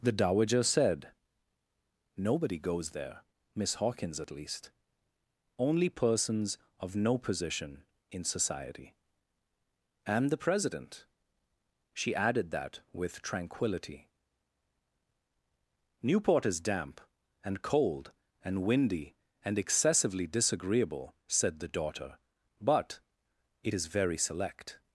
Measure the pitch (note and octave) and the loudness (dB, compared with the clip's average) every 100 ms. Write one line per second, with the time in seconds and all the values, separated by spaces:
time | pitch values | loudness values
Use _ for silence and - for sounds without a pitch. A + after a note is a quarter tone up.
0 | A#2+ G#2+ F#2 G2 A2 B2 A#2 - B2 D#2 | 2 4 4 6 6 4 4 4 4 2
1 | - _ _ _ _ _ _ _ _ _ | -6 _ _ _ _ _ _ _ _ _
2 | _ - G2+ D#3 C#3+ E2+ F2 F2 D#2 D2+ | _ -2 0 2 0 -2 -2 -2 -4 -8
3 | C2+ - _ _ _ G#2+ G2 - G#2+ B2 | -8 -12 _ _ _ -4 -4 0 -2 -2
4 | E2+ D#2 - C#2+ D2 - - _ _ _ | -6 -6 -8 -10 -10 -10 -12 _ _ _
5 | _ _ _ _ _ - C3 E3 F3+ - | _ _ _ _ _ -2 0 2 0 2
6 | A#2+ A2+ - A2 G2+ - _ _ F#2+ G#2 | 2 2 2 0 -2 -6 _ _ -6 0
7 | G#2+ B2+ - F2+ E2+ - D2+ C#2 _ _ | 2 2 0 -2 -2 -4 -8 -12 _ _
8 | _ F#2 E2 F2+ - C#2 C2 - C2+ _ | _ -6 -4 -2 -2 -2 -8 -12 -18 _
9 | _ _ _ _ _ _ _ _ _ _ | _ _ _ _ _ _ _ _ _ _
10 | - G#2+ C#3 D3 - G3+ E3 D2+ B1 - | -2 0 2 2 0 0 0 -4 -10 -18
11 | - _ _ _ _ _ _ _ _ - | -20 _ _ _ _ _ _ _ _ -4
12 | - G2+ G#2+ A#2+ F2 D#2 C#2 - _ - | -2 2 2 2 0 -4 -6 -12 _ -4
13 | F2 - - F#2+ E2+ - A#2 F2+ - C#2+ | -4 -4 -6 -6 -6 -4 -2 -2 -6 -14
14 | _ _ _ _ _ _ _ _ _ _ | _ _ _ _ _ _ _ _ _ _
15 | _ _ _ _ _ _ _ _ _ _ | _ _ _ _ _ _ _ _ _ _
16 | A#2+ G3+ G3+ D#3 A2 E2+ G#2+ F#2+ D2 - | 2 4 6 4 4 0 0 -2 -4 -12
17 | - _ _ _ G2+ G2 - D3 A#2 C#2+ | -20 _ _ _ -6 -6 2 2 2 0
18 | - _ _ _ F#2 F#2+ F#2 C3 B2+ E2+ | -10 _ _ _ -6 -2 2 4 2 0
19 | C#2+ _ _ _ G2+ G#2 F#2+ - D#3 E3 | -6 _ _ _ -4 -2 0 2 4 2
20 | A2+ F#2 E2+ A2 - F2 F#2 A#2 F#2+ C#2+ | 0 -2 -2 0 0 0 0 0 0 -4
21 | C2 _ _ - G2 D#2 E2+ F2 D2+ - | -12 _ _ 0 0 -2 -6 -2 -2 -4
22 | C2+ - _ _ _ _ G#2+ C#3+ - - | -12 -14 _ _ _ _ 2 2 0 -14
23 | _ _ _ _ _ _ A2 G2+ D#2+ G2+ | _ _ _ _ _ _ -2 -2 0 0
24 | F#2 E2 - D#2+ G2 - - - _ | 2 0 -2 -2 -6 -6 -18 -18 _